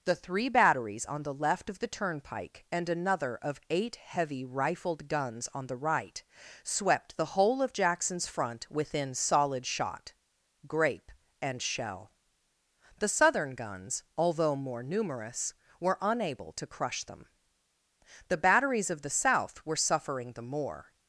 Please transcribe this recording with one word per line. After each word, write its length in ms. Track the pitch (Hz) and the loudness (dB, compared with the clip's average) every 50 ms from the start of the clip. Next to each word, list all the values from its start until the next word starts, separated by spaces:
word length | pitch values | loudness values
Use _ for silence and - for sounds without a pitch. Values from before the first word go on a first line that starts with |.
| _ | _
The 120 | 180 175 | 0 0
three 340 | - - 180 180 202 240 269 | 0 -2 -4 -2 0 0 4
batteries 560 | 233 247 208 175 151 131 117 107 101 117 - | 6 8 8 8 6 4 0 -4 -4 -6 -6
on 160 | - 143 151 | -6 -6 -4
the 120 | 147 147 135 | -4 -6 -4
left 360 | 139 151 151 175 185 - - | 0 2 2 2 0 -2 -10
of 80 | 196 | -6
the 100 | - - | -6 -6
turnpike 760 | - - - 214 185 165 147 - - - 107 90 - - - _ _ | -6 -4 -4 -4 -2 -2 -4 -8 -8 -8 -8 -8 -8 -12 -20 _ _
and 180 | - 175 175 170 | -4 -2 0 0
another 480 | 170 170 175 190 190 165 147 127 117 | -2 0 2 0 0 2 0 -4 -4
of 240 | - - 147 139 - _ _ | -4 -6 -6 -6 -6 _ _
eight 280 | 160 180 220 240 - | -2 0 0 -2 -6
heavy 460 | - - - - 175 170 147 143 131 131 | -12 -16 -6 -2 -2 -2 -2 -2 -8 -8
rifled 640 | 127 127 135 135 151 175 - - 180 165 156 151 | -6 -2 0 0 0 0 -2 -2 -4 -4 -4 -4
guns 400 | 143 160 147 139 123 113 117 120 - - | -2 -2 -2 -2 -2 -4 -8 -10 -8 -8
on 140 | 139 131 | -10 -6
the 80 | 127 131 | -6 -8
right, 480 | 123 139 156 160 135 104 87 _ - _ _ _ - - - - - _ | -4 0 0 0 0 0 -4 _ -16 _ _ _ -20 -20 -20 -20 -14 _
swept 540 | - - - 208 190 151 - - - - | -6 -4 0 4 4 4 4 2 -8 -4
the 200 | - 160 143 - | -4 -4 -2 4
whole 240 | 190 196 220 262 269 | 4 4 4 6 2
of 120 | 269 247 - | 0 0 2
Jackson's 520 | - 190 175 175 170 - - 185 175 - | 2 2 2 2 2 -2 -4 -2 -4 -6
front 440 | - - - 143 120 117 117 - _ | -4 -2 -2 -2 -2 -2 -8 -12 _
within 420 | - 151 151 - - 151 139 135 127 | -2 -2 -2 0 -2 -4 -4 -2 -2
solid 500 | - - - - 147 143 143 135 127 123 | -2 2 4 6 4 4 4 0 -4 -4
shot, 500 | - - - 131 95 - - _ - _ _ _ _ _ _ _ _ _ _ - | -4 -2 -2 -2 -2 -4 -8 _ -20 _ _ _ _ _ _ _ _ _ _ -12
grape 460 | 143 156 156 160 147 110 92 _ - - _ _ _ _ _ | -4 2 2 2 2 2 -2 _ -20 -20 _ _ _ _ _
and 220 | 143 139 127 123 | -4 -4 -4 -4
shell. 500 | - - - - 120 107 95 92 101 - _ _ _ _ _ _ _ _ _ _ _ _ _ _ _ - - _ | -4 -4 -4 -4 -4 -6 -6 -8 -12 -18 _ _ _ _ _ _ _ _ _ _ _ _ _ _ _ -20 -4 _
The 80 | 208 | -2
Southern 460 | 202 - - 208 214 302 208 156 135 131 | 0 4 6 6 6 6 4 -4 -4 -6
guns, 500 | 127 120 107 98 92 92 101 - - _ _ _ | -8 -8 -8 -8 -10 -8 -6 -8 -8 _ _ _
although 380 | - 165 175 165 156 165 151 143 | 0 2 2 2 2 2 2 2
more 260 | 135 139 131 123 117 | 0 -4 -6 -6 -8
numerous, 720 | 123 135 180 214 226 175 135 120 107 113 123 - - - - _ _ _ - _ | -6 -4 -2 -2 -2 -2 -4 -6 -8 -8 -6 -6 -6 -6 -8 _ _ _ -14 _
were 200 | 170 185 185 - | 0 0 0 2
unable 500 | 185 202 226 240 214 165 131 - 92 80 | 2 0 0 0 0 -2 -4 -6 -10 -12
to 140 | - - 151 | -10 -10 -10
crush 380 | - - - 147 120 - - - | -10 -4 -4 -2 -2 -2 -6 -8
them. 260 | - 98 - - _ _ _ _ _ _ _ _ _ _ _ _ _ _ _ _ - - - - _ | -10 -14 -16 -18 _ _ _ _ _ _ _ _ _ _ _ _ _ _ _ _ -20 -20 -20 -2 _
The 100 | 180 160 | -2 4
batteries 520 | 143 185 196 233 269 277 254 220 196 - | 6 6 6 6 6 4 0 0 0 -2
of 120 | 175 147 | -4 -4
the 80 | 139 143 | -4 -4
South 540 | - - - 269 247 156 101 - - - _ | -4 2 2 4 4 2 0 -2 -8 -12 _
were 100 | 156 160 | -4 -2
suffering 560 | - - - 170 151 - - 139 131 120 123 | 0 2 2 2 0 0 -4 -6 -6 -6 -8
the 100 | 117 - | -10 -12
more. 520 | 117 120 139 151 143 113 78 73 - - _ _ _ | -10 -6 -4 -4 -4 -4 -6 -8 -14 -20 _ _ _